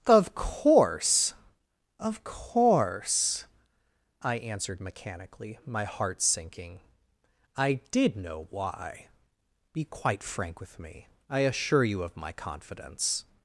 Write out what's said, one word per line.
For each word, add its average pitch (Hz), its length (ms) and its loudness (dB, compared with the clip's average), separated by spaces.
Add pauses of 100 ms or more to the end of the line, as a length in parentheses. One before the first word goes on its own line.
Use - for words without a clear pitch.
"Of 220 280 8
course! - 960 4 (640)
of 220 240 -4
course!" - 1200 2 (760)
I 120 160 -2
answered 104 440 -6
mechanically, 95 880 -14
my 110 200 -4
heart 98 360 -4
sinking, 87 600 -6 (760)
I 135 180 0 (180)
did 240 240 2
know 82 340 -8
why. 92 580 -8 (640)
"Be 156 120 -4
quite - 400 -4
frank 85 380 -8
with - 200 -18
me. - 280 -16 (200)
I 139 120 -2
assure 135 440 2
you 101 180 0
of 85 140 -8
my 80 160 -10
confidence." - 920 -8 (180)